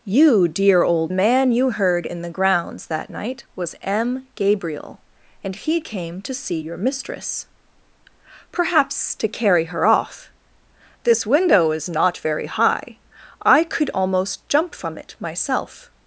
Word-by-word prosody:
You 225 - +5
dear 185 +2 +4
old 165 +1 +1
man 245 +7 +3
you 255 +2 +2
heard 180 -5 0
in 175 -1 -6
the 170 - -6
grounds 185 0 0
that 155 -1 -4
night 255 +5 -7
was 175 -3 -5
M. 245 +6 -2
Gabriel, 195 -7 -2 0.4
and 190 -1 -5
he 320 +9 -1
came 185 - -8
to 265 +5 -6
see 175 -10 -4
your 160 +2 -7
mistress 260 +6 -4 1.1
perhaps 335 -5 +1
to 220 - -1
carry 195 -7 +2
her 170 +1 -1
off! - - +1 0.7
This 230 -2 +3
window 225 - +4
is 155 +3 -4
not 175 +2 +1
very 155 -1 -3
high; - - 0 0.4
I 315 - +6
could 300 -3 -2
almost 190 0 -1
jump 315 +4 +1
from - - -7
it - - -15
myself." - - -4
195 Hz, 145 wpm, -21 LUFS, 175-255 Hz, 1.1 s, I